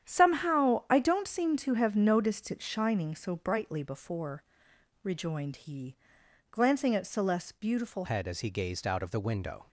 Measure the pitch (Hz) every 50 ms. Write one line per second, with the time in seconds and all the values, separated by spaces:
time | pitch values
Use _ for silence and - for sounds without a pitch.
0 | _ - - - 359 359 339 269 - 339 320 294 277 254 240 - - _ 254 285
1 | 247 330 349 392 403 - - - 339 330 311 269 - 269 254 220 240 214 202 208
2 | 208 214 214 226 208 220 208 - - - - - - - - 220 220 226 226 190
3 | 160 156 160 - - 196 175 165 _ 185 202 226 - - 156 151 143 139 135 -
4 | - - 175 165 160 143 139 147 _ _ _ _ _ _ _ _ _ _ _ _
5 | _ 196 180 156 - 165 156 151 143 143 127 - - 151 143 135 127 131 - _
6 | _ _ _ _ _ _ _ _ _ _ - 214 240 254 285 269 - 262 226 196
7 | - - - 220 196 190 180 175 - - - _ 214 220 240 240 240 - - 196
8 | 180 - 117 101 87 90 87 - - 107 92 107 92 90 90 - - 101 92 92
9 | 95 90 - 110 98 113 113 98 90 - - 50 - _